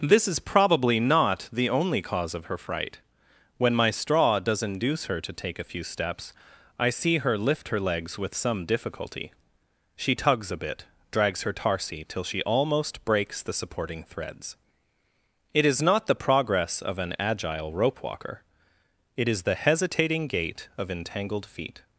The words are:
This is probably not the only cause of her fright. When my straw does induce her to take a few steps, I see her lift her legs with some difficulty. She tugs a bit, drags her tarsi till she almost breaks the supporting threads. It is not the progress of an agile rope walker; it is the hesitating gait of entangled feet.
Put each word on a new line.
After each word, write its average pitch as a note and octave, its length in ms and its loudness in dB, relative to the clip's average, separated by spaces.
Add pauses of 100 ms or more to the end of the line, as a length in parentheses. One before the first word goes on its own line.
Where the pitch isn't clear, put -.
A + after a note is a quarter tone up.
This F#3 240 6
is F3 120 -2
probably C#3+ 600 4
not B2 540 2
the A#2+ 160 0
only C3+ 320 0
cause F2 320 -4
of E2+ 120 -6
her F#2 120 -6
fright. - 460 -6 (560)
When A#2+ 180 4
my A2+ 140 6
straw B2+ 500 4
does G#2+ 240 0
induce G#2 420 -2
her F2+ 140 -2
to E2 140 -10
take - 260 -8
a F2+ 100 -10
few E2+ 140 -8
steps, - 480 -6 (480)
I B2 100 2
see E3 280 0
her B2+ 200 0
lift B2 300 -2
her G#2 140 0
legs E2+ 360 -2
with F#2+ 160 -4
some G#2+ 300 -2
difficulty. - 720 -4 (640)
She B2+ 180 0
tugs A2+ 360 2
a E2+ 60 -4
bit, D2+ 280 -8 (260)
drags G#2 300 2
her G#2 100 -2
tarsi F#2 560 -2
till F#2 160 -4
she - 200 -4
almost D3 600 0
breaks G#2 380 0
the - 100 -6
supporting E2 520 -6
threads. - 520 -12 (1000)
It D3+ 120 4
is C#3+ 160 4
not F#3+ 260 4
the C3+ 80 4
progress A2 680 2
of F#2+ 160 -4
an F2+ 220 -4
agile D#2+ 540 -4
rope A2 280 0
walker; - 420 -10 (760)
it A#2 100 2
is G#2 140 0
the F#2+ 140 2
hesitating D#3+ 720 0
gait E2+ 500 -4
of F#2+ 120 -4
entangled G2+ 560 -6
feet. - 360 -12 (160)